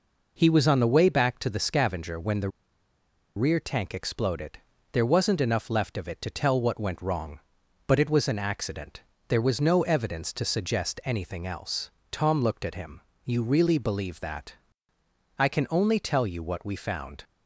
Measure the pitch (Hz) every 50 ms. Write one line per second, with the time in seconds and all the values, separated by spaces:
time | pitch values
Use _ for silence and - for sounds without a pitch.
0 | _ _ _ _ _ _ _ - 160 165 160 160 123 156 143 131 120 117 123 156
1 | 175 185 147 139 123 123 - - - 123 92 110 - - - 147 131 104 92 85
2 | 82 85 85 82 85 107 104 104 98 98 - _ _ _ _ _ _ _ _ _
3 | _ _ _ _ _ _ _ 101 120 151 165 165 _ - - 120 95 - - 92
4 | - - - - 117 95 87 76 78 73 - - _ _ _ _ _ _ - 127
5 | 117 117 151 185 185 - 196 151 135 117 117 110 - - 113 110 98 - _ -
6 | 85 - - _ - 113 _ - - 139 131 131 117 120 - - 104 98 87 -
7 | 87 92 90 85 80 76 73 - _ _ _ _ _ _ _ _ _ - - 143
8 | 151 151 151 147 - - 113 101 101 101 101 - - - - - - - _ -
9 | _ _ _ _ _ _ 117 117 113 131 120 107 143 160 175 180 170 175 165 139
10 | 113 92 85 82 82 - - - 117 - - 113 92 - 120 98 90 - - -
11 | - - 120 104 87 - 98 87 85 92 87 - - - - - - - _ _
12 | _ _ - - 156 156 156 151 123 113 - _ - 87 - 104 87 78 69 -
13 | _ _ _ _ _ 127 120 120 113 113 135 156 170 170 165 143 110 110 101 101
14 | 98 92 85 - - 78 76 73 - - - _ _ _ _ _ _ _ _ _
15 | _ _ _ _ _ _ _ - 135 139 - 160 139 - 160 175 202 214 226 220
16 | - - 156 135 123 98 87 85 82 82 90 85 - 101 98 - - 113 92 78
17 | 69 67 71 - - _ _ _ _